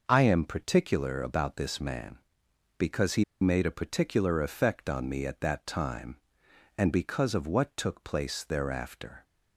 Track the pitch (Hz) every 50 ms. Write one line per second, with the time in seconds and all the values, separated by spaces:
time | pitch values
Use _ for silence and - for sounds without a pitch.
0 | _ - 123 135 135 113 92 85 78 - - 78 - - - 185 175 - - 78
1 | 69 65 65 67 64 65 - 78 73 69 - - 71 65 - - 76 71 64 60
2 | 55 50 53 - _ _ _ _ _ _ _ _ _ _ _ _ 90 80 - -
3 | 104 90 - - 104 _ _ _ 95 92 90 90 87 82 - - 87 - - -
4 | 165 - - 117 95 90 85 80 73 71 - - 131 113 101 - _ - 71 65
5 | 64 65 69 67 67 67 67 _ - 78 76 - _ - - 90 76 65 60 58
6 | 58 62 - _ _ _ _ _ _ _ - - _ _ _ - 101 87 76 92
7 | - - - - 139 120 107 92 71 76 87 123 143 - _ - - 98 - -
8 | _ - - 76 71 67 - - - _ 76 71 69 69 67 64 60 - - _
9 | - - - - _ _ _ _ _ _ _